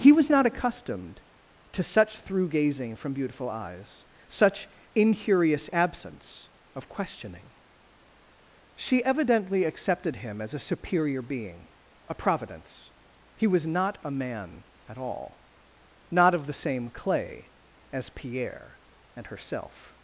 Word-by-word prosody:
He 280 Hz, -, +13 dB
was 305 Hz, 0 st, +7 dB
not 275 Hz, -3 st, +8 dB
accustomed 165 Hz, -, -4 dB, 0.5 s
to 185 Hz, -, -1 dB
such 215 Hz, +3 st, +4 dB
through 190 Hz, -4 st, -1 dB
gazing 145 Hz, -7 st, 0 dB
from 135 Hz, +5 st, -6 dB
beautiful 130 Hz, -1 st, -5 dB
eyes, 100 Hz, -4 st, -10 dB, 0.2 s
such 200 Hz, -1 st, +3 dB, 0.3 s
incurious 185 Hz, -8 st, +4 dB
absence 175 Hz, 0 st, -2 dB, 0.3 s
of -, -, -11 dB
questioning. -, -, -9 dB, 1.2 s
She 250 Hz, -2 st, +2 dB
evidently 235 Hz, -9 st, +3 dB
accepted 175 Hz, +1 st, -1 dB
him 105 Hz, -3 st, -9 dB
as 110 Hz, +6 st, -7 dB
a 145 Hz, -, -5 dB
superior 150 Hz, -7 st, -1 dB
being, 105 Hz, -, -8 dB, 0.4 s
a -, -, -5 dB
Providence; -, -, -3 dB, 0.4 s
he 220 Hz, -, +2 dB
was 180 Hz, -6 st, +3 dB
not 185 Hz, +5 st, 0 dB
a 150 Hz, -, -6 dB
man 120 Hz, -10 st, -6 dB, 0.2 s
at -, -, -14 dB
all, -, -, -8 dB, 0.7 s
not 180 Hz, +1 st, +7 dB
of 155 Hz, -5 st, -2 dB
the 145 Hz, -1 st, -5 dB
same 125 Hz, -3 st, -3 dB
clay 115 Hz, -, -3 dB, 0.4 s
as 130 Hz, -2 st, -4 dB
Pierre 125 Hz, -1 st, -8 dB, 0.4 s
and -, -, -13 dB
herself. -, -, -9 dB
160 Hz, 125 wpm, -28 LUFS, 125-200 Hz, 1.2 s, He